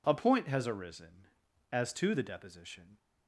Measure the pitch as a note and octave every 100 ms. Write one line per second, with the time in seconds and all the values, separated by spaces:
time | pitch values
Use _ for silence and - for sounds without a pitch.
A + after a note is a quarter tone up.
0 | D3 D3+ A#3 B3+ - C3+ A#2+ G#2 F2 E2
1 | E2 F2+ F#2+ _ _ _ _ B2 A#2+ -
2 | F#3 D#3 G#2 F2+ G2 F2 E2+ - F2 G#2+
3 | _ _